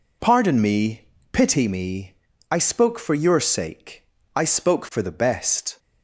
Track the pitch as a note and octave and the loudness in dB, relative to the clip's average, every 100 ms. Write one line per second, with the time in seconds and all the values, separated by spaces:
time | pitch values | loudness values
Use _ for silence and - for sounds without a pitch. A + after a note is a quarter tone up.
0 | _ _ - A#3+ G3+ B2+ G#2 G#2 A2 A2 | _ _ 2 4 4 2 2 2 -2 -6
1 | _ _ _ - D#3+ D3+ A2+ F#2 F#2 F#2+ | _ _ _ 0 2 2 0 -2 -6 -6
2 | F#2+ _ _ _ _ E3+ - - A#3 A#3 | -10 _ _ _ _ -2 -2 2 0 0
3 | - D3 E3+ E3 - - E2 - - - | -4 0 2 2 0 -2 -6 -10 -20 -20
4 | _ _ _ C#3 D#3+ - F3+ F3 - - | _ _ _ -4 -2 0 0 0 -2 -4
5 | F#2 D#2+ B2 F#2+ - - - - _ _ | -6 -2 -2 0 -4 -4 -6 -14 _ _